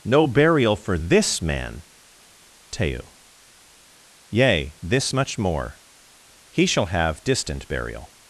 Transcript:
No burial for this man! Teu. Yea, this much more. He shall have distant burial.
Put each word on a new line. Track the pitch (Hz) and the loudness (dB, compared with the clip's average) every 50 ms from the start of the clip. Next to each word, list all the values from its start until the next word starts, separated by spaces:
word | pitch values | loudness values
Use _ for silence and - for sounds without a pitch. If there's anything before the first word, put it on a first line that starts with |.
| _ | _
No | 101 123 147 160 | 4 4 4 4
burial | 143 107 123 147 165 165 147 120 107 104 | 4 4 4 4 6 4 4 4 2 2
for | 101 - - 92 | 0 0 -2 -2
this | 82 80 87 165 208 - - - - | -2 2 2 2 4 4 2 -2 -4
man! | 90 80 71 65 62 58 57 - - _ - - - _ _ _ - - _ _ - - _ _ - - | -2 -4 -4 -4 -6 -10 -12 -14 -18 _ -20 -20 -20 _ _ _ -20 -20 _ _ -20 -20 _ _ -18 -14
Teu. | - - 101 73 64 62 - - - - _ - - _ - - - _ - - - _ - - _ _ - - _ - _ _ | -6 -4 -4 -4 -4 -6 -12 -16 -20 -20 _ -20 -20 _ -20 -20 -20 _ -20 -20 -20 _ -20 -20 _ _ -20 -20 _ -20 _ _
Yea, | - 110 131 131 98 80 67 65 - - | 0 2 2 4 2 0 -2 -6 -10 -12
this | - 85 113 135 - - | -4 -2 -2 0 0 -2
much | - 131 135 - - - | -2 -4 -4 -4 -4 -4
more. | 104 90 80 69 60 57 - - - - - - - - - - _ - - - - - | -2 -2 -2 -2 -6 -8 -12 -18 -20 -20 -20 -20 -20 -20 -20 -20 _ -20 -20 -20 -20 -6
He | - - 180 | 0 0 0
shall | 180 - 147 110 | 2 2 -2 -2
have | 80 92 87 80 80 78 - - | 0 0 0 0 0 -2 -4 -4
distant | 123 135 - - - 73 67 - - | -4 -4 -2 -4 -6 -8 -10 -8 -8
burial. | 73 64 58 58 57 55 62 - - - - | -6 -6 -6 -8 -10 -14 -16 -20 -20 -20 -20